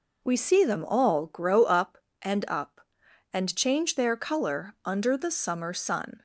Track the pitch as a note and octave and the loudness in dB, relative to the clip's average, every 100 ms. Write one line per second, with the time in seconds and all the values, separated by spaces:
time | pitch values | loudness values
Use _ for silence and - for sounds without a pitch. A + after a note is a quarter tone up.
0 | _ _ - B3 - F#4 D#4 F3 - A3+ | _ _ -2 -2 4 4 4 0 0 2
1 | B3+ D#3 D#3+ - F3 G#3 A#3+ F3 F#3+ _ | 4 2 -2 -6 2 4 6 4 2 _
2 | _ _ F#3+ G3+ - D#3 C#3+ _ _ _ | _ _ -4 -2 -2 -6 -6 _ _ _
3 | _ _ _ F#3+ F#3+ - B3+ C#4+ E4 - | _ _ _ -4 -4 -2 0 0 0 0
4 | A#3+ A#3 - D#4 F3+ C#3+ G3+ _ - F#3+ | -2 -2 -2 -2 -2 -4 -8 _ -6 -2
5 | A#3 C4+ E4+ - - E3+ E3 F3+ - E3 | 0 0 -2 -4 -6 -6 -6 -8 -4 -4
6 | - - | -6 -14